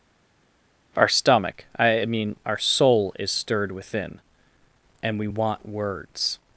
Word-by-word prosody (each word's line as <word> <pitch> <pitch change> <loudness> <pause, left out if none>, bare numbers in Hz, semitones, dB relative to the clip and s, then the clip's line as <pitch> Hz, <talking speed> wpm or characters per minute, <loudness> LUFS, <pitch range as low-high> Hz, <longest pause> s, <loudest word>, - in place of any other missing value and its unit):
Our - - +6
stomach... - - +3
I 115 -2 +4
mean, 110 -2 -3
our 110 -1 -2
soul 115 - +4
is 100 - -2
stirred 100 -4 -1
within, 95 +1 -8 0.9
And 110 -1 -2
we 105 0 -4
want 105 0 -4
words." 105 -2 -4
105 Hz, 120 wpm, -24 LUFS, 100-110 Hz, 0.9 s, Our